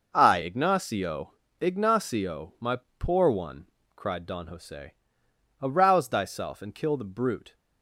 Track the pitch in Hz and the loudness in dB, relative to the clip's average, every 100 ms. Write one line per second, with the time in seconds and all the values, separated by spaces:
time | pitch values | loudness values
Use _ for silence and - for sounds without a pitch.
0 | _ - 123 92 85 104 170 190 - 104 | _ 6 6 6 0 0 0 0 -2 -4
1 | 90 76 73 _ _ _ 170 185 220 220 | -2 -4 -8 _ _ _ -4 0 2 2
2 | - 113 92 78 87 _ 120 123 _ _ | 0 -4 -4 -6 -12 _ -4 -4 _ _
3 | - 185 175 101 82 67 90 _ _ _ | 0 4 4 2 -4 -12 -20 _ _ _
4 | 104 87 87 92 82 85 - 73 71 _ | -6 -6 -8 -10 -10 -14 -14 -14 -14 _
5 | _ _ _ _ _ _ 135 147 190 185 | _ _ _ _ _ _ -2 4 6 6
6 | 131 107 95 - 85 67 101 - 156 143 | 2 -2 -2 -6 -8 -8 -14 -4 -2 -2
7 | 104 98 127 104 - _ _ _ | -4 -4 -2 -2 -10 _ _ _